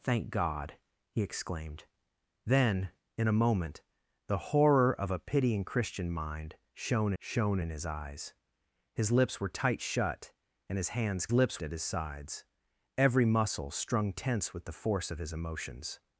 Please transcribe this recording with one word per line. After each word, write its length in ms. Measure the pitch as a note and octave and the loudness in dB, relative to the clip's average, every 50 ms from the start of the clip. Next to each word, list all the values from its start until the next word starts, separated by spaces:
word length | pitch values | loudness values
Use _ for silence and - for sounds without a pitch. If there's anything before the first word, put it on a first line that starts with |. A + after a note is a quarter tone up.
"Thank 280 | - - B2 A2+ - G#2 | 0 2 0 0 0 -2
God," 480 | - G#2+ F2 D#2+ D2+ D2 D2 D2+ - _ _ _ _ _ _ _ _ | 0 0 0 2 0 -2 -4 -6 -10 _ _ _ _ _ _ _ _
he 80 | A2+ | -2
exclaimed. 640 | G2+ - - - - - F2+ D#2+ D#2 D#2 D2+ D2+ - _ _ _ _ _ _ _ _ _ _ _ _ | -2 -2 -4 -8 -4 -4 -4 -4 -4 -6 -10 -12 -14 _ _ _ _ _ _ _ _ _ _ _ _
Then, 440 | G#2 B2+ C3+ C3 A2+ G2 F#2 F#2+ F#2 _ _ _ _ _ | 2 4 4 4 4 2 0 -2 -4 _ _ _ _ _
in 100 | - A2+ | 0 2
a 60 | A2 G#2+ | 4 4
moment, 500 | A2 A2+ A#2+ A2 F#2+ E2 D#2+ D2 - _ _ _ _ _ _ _ _ _ | 4 4 4 2 2 0 -4 -6 -12 _ _ _ _ _ _ _ _ _
the 100 | - G#2 | -2 -2
horror 560 | F#2 - - - D3 D3 D3+ C#3+ C3+ B2 B2+ - - | -2 -2 0 4 6 6 8 8 6 6 4 2 0
of 120 | G2+ F#2 | -2 -2
a 80 | F#2 F2 | -2 -4
pitying 440 | _ - - C#3 C3 B2 A2 G2+ F#2+ | _ 0 2 2 4 4 2 0 -2
Christian 460 | - - B2 A2+ - - - F2+ E2+ | 0 0 -2 -2 -2 -4 -4 -4 -2
mind 460 | E2+ D#2+ D#2 D#2 D2+ D#2 D#2 D#2 - _ _ _ _ | -2 -2 -4 -4 -4 -6 -8 -10 -12 _ _ _ _
shone 400 | - - - B2+ A2 G#2+ G#2 G2 - | -12 -2 0 2 2 2 2 0 -2
shone 420 | - - - A#2+ G#2+ G#2 G2+ F#2 | -4 -4 0 2 2 2 2 2
in 100 | E2+ E2 | 0 -2
his 160 | D#2+ D2+ D#2+ | -4 -4 -4
eyes. 480 | D#2+ D2+ D2+ D2 C#2+ C#2+ D2 - - _ _ _ _ _ _ _ _ _ _ _ _ _ | -4 -4 -4 -6 -8 -10 -10 -12 -14 _ _ _ _ _ _ _ _ _ _ _ _ _
His 160 | - A2 G#2 | -2 0 4
lips 300 | A#2 B2 B2+ B2 - - | 4 4 4 2 0 -4
were 80 | G2+ F#2 | -4 -4
tight 320 | - - - C3 A#2 - | -2 0 0 0 0 0
shut, 520 | - - - B2 G#2+ E2+ - _ - - _ _ _ _ _ _ _ - | -4 -4 0 0 0 0 -2 _ -12 -20 _ _ _ _ _ _ _ -4
and 80 | G2 | -2
his 120 | G2 F2 - | -2 -2 -2
hands 380 | - A#2+ A2+ G#2+ G2 F#2 - - | -2 -2 0 0 0 -2 0 2
lips 300 | A#2 B2 B2+ B2 - - | 4 4 4 2 0 -6
at 100 | E2 D2+ | -6 -6
his 120 | E2 D#2 - | -6 -6 -6
sides. 640 | - - E2+ D#2+ D2+ D2 D2 D2 D2 - - - _ _ _ _ _ _ _ _ _ _ | -4 -4 -4 -4 -4 -8 -10 -10 -12 -12 -14 -16 _ _ _ _ _ _ _ _ _ _
Every 280 | - C3+ C3+ A#2+ C3 A#2+ | 2 2 4 6 4 4
muscle 440 | A2+ A2 A2+ A2 G#2 - - D2 C#2+ | 6 4 4 2 0 -2 -6 -6 -6
strung 400 | - - - - - A2 G#2 G2+ F#2 | -6 -8 -4 0 0 0 0 0 -2
tense 400 | - - C3 B2 G#2+ - - - | -4 -2 -2 -2 -2 -2 -4 -8
with 120 | F2+ - | -8 -8
the 60 | - | -8
force 380 | D#2+ - - A2+ G#2 F#2 - - | -12 -4 -2 0 0 0 -2 -4
of 80 | E2 | -6
his 160 | D2+ E2 D2+ D#2 | -6 -6 -6 -4
emotions. 680 | D#2+ E2 E2 D#2+ D#2 - - A#1+ B1+ - - - - _ _ _ | -4 -4 -4 -4 -6 -8 -10 -10 -10 -10 -12 -12 -12 _ _ _